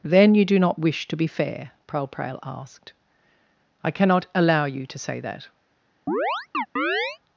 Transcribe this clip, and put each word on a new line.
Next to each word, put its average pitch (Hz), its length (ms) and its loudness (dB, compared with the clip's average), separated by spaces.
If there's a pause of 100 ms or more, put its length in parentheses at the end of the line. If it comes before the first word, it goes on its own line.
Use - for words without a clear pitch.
"Then 196 300 6
you 208 120 6
do 196 120 4
not 185 220 2
wish 160 300 -2
to 160 80 -4
be 160 100 0
fair?" - 460 -6 (120)
Prale 143 220 -6
Prale - 340 -10
asked. 135 520 -14 (880)
"I 156 80 -2
cannot 185 420 2
allow 165 300 2
you 135 220 -6
to - 120 -16
say 123 220 -8
that. 104 300 -12 (1900)